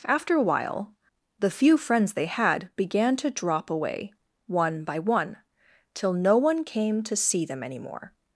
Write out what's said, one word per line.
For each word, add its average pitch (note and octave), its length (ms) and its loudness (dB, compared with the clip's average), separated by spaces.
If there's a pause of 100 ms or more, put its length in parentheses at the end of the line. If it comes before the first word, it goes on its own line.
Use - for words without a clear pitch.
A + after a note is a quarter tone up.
After D4+ 300 0
a D4+ 60 4
while D#3+ 520 0 (460)
the G3 120 2
few D4+ 260 6
friends A#3 360 0
they D3+ 140 -2
had F#3 480 0
began G#3 420 2
to C#4 140 -2
drop E3 380 -2
away, D#3+ 440 -4 (340)
one E3 360 -2
by D#3 160 -6
one, F#3 380 -2 (560)
till F#3+ 200 -2
no F#3 240 4
one D#4 260 2
came G#3+ 400 -2
to D#3 120 -4
see E3 300 0
them C3+ 180 -8
any B2+ 160 -10
more. - 340 -12 (220)